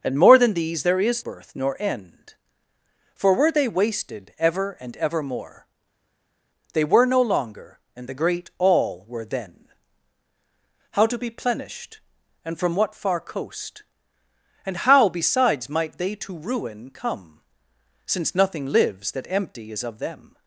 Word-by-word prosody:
And 135 Hz, -, -2 dB
more 195 Hz, -, +11 dB
than 245 Hz, -4 st, +3 dB
these 165 Hz, -2 st, -3 dB
there 180 Hz, +1 st, +2 dB
is 235 Hz, +4 st, +1 dB
birth -, -, -12 dB
nor 135 Hz, +5 st, -3 dB
end; 100 Hz, -, -6 dB, 0.8 s
For 195 Hz, -1 st, +4 dB
were 300 Hz, +11 st, +3 dB
they 295 Hz, -5 st, +2 dB
wasted 195 Hz, -, -2 dB
ever 185 Hz, +5 st, 0 dB
and 125 Hz, -2 st, -11 dB
evermore, 150 Hz, -5 st, -5 dB, 1.1 s
They 155 Hz, -, +2 dB
were 200 Hz, +11 st, +6 dB
no 255 Hz, 0 st, +3 dB
longer, 135 Hz, -, -3 dB, 0.2 s
and 125 Hz, +1 st, -13 dB
the 135 Hz, -, -7 dB
great 175 Hz, +4 st, -1 dB
All 180 Hz, -, +2 dB
were 115 Hz, -1 st, -8 dB
then 110 Hz, -6 st, -8 dB, 1.2 s
How 215 Hz, +2 st, +4 dB
to 240 Hz, +1 st, -3 dB
be 235 Hz, -1 st, -6 dB
plenished 250 Hz, -, -5 dB, 0.4 s
and 165 Hz, -1 st, -7 dB
from 175 Hz, -1 st, 0 dB
what 215 Hz, +1 st, +1 dB
far 185 Hz, -5 st, -2 dB
coast? 420 Hz, -, -9 dB, 0.8 s
And 190 Hz, -1 st, -5 dB
how, 260 Hz, +5 st, +7 dB
besides, 175 Hz, -, +1 dB
might 160 Hz, +1 st, -3 dB
they 185 Hz, +3 st, -3 dB
to 190 Hz, -3 st, -9 dB
ruin 150 Hz, -, -6 dB
come, 80 Hz, -11 st, -7 dB, 0.6 s
Since 175 Hz, -2 st, -1 dB
nothing 185 Hz, -7 st, +1 dB
lives 105 Hz, -7 st, +1 dB
that 130 Hz, -, -7 dB
empty 170 Hz, -, -4 dB
is 105 Hz, +2 st, -4 dB
of 115 Hz, -2 st, -8 dB
them? -, -, -9 dB
175 Hz, 150 wpm, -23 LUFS, 130-210 Hz, 1.2 s, more